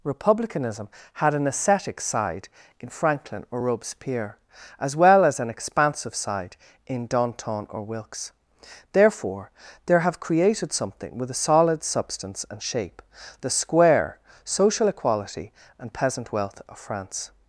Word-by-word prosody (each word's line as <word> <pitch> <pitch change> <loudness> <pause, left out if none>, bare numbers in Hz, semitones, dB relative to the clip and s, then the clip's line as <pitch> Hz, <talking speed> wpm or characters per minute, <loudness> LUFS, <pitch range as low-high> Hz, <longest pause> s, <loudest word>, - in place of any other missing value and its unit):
Republicanism 140 - -1 0.2
had 150 -1 +2
an 145 -1 -1
ascetic 190 +8 +1
side - - -3 0.3
in 120 - -14
Franklin 140 -7 -2
or 125 0 -5
Robespierre 115 -2 -5 0.4
as 135 +2 -3
well 185 +3 +9
as 140 -1 +3
an 120 -2 -3
expansive 145 0 -1
side 100 -3 -5 0.3
in 125 -3 -5
Danton 115 -3 -3
or 110 - -9
Wilkes. 110 0 -9 0.6
Therefore 195 - +3 0.3
there 175 -1 +6
have 175 0 -1
created 180 +1 +1
something 100 +3 -5
with 130 +1 -6
a 130 - -2
solid 160 0 +4
substance 95 0 -4
and - - -14
shape, - - -5 0.4
the - - -5
square 165 0 +4 0.2
social 205 +2 +3
equality 105 - -3 0.3
and 120 -3 -14
peasant 130 -3 -3
wealth 100 -2 -4
of - - -19
France. 95 -1 -8
130 Hz, 135 wpm, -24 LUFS, 110-165 Hz, 0.6 s, well